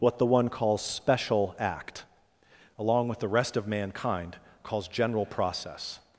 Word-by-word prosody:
What 120 0 +4
the 125 - +4
one 120 0 +5
calls" 110 -5 +1
special 105 - +1
act" - - -4 0.7
along 115 +3 +3
with 120 0 -4
the 110 - -2
rest 120 +3 +2
of 115 -4 -1
mankind, 95 -4 -3 0.2
calls 105 -4 -4
general 110 -4 0
process. - - -4
110 Hz, 145 wpm, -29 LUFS, 105-120 Hz, 0.7 s, one